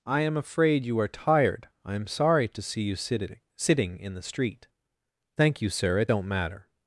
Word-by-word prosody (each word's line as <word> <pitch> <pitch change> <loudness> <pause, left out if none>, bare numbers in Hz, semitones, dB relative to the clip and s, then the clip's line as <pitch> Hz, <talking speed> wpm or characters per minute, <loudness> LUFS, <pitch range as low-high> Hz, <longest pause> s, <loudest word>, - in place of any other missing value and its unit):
"I 140 +4 +1
am 155 0 0
afraid 150 -1 +2
you 120 -1 -1
are 105 - +2
tired. 145 -4 +2 0.2
I 100 - -7
am 105 +1 -5
sorry 150 - +3
to 105 - -11
see 105 +2 -5
you 100 -2 -2
sitting 110 +2 -4 0.2
sitting 110 - +1
in 100 -1 -10
the 90 - -12
street." - - -4 0.7
"Thank 150 -4 +4
you, 105 - 0
sir. 95 +1 +1
It 110 - 0
don't 105 -6 0
matter." 95 0 -4
110 Hz, 200 wpm, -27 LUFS, 100-145 Hz, 0.7 s, Thank